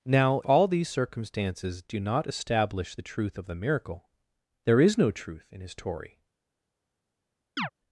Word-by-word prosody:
Now, 135 +1 +4
all 180 +9 +7
these 170 -3 0
circumstances 105 -8 -4
do 100 +4 -7
not 130 +10 -1
establish 110 -8 -2
the - - -11
truth 105 -4 -5
of 100 -2 -10
the 85 - -8
miracle, 130 - -4 0.6
there 115 +2 +6
is 195 +8 +7
no 210 - +5
truth 80 -2 -12
in 100 - -16
his 90 -1 -13
tory." - - -10
115 Hz, 145 wpm, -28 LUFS, 95-135 Hz, 0.6 s, all